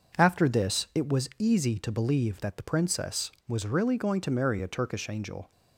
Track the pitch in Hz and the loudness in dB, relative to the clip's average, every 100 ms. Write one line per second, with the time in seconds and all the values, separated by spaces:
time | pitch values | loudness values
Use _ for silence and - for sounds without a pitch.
0 | _ - 175 - 156 117 98 - - 160 | _ 4 4 6 2 4 2 -2 -2 -4
1 | 147 135 127 - 220 220 131 107 - 110 | 0 0 -2 -2 2 2 2 -2 -2 -2
2 | 113 143 113 95 104 - - 160 180 - | 0 2 0 -2 -6 -8 -2 0 0 -2
3 | 95 - - _ - 113 101 147 240 247 | -4 -6 -8 _ -6 -4 -2 0 0 0
4 | 208 196 165 123 135 101 95 - 123 - | 0 -2 0 0 0 0 -4 -4 -4 -4
5 | - 107 95 95 98 _ _ | -6 -6 -6 -10 -14 _ _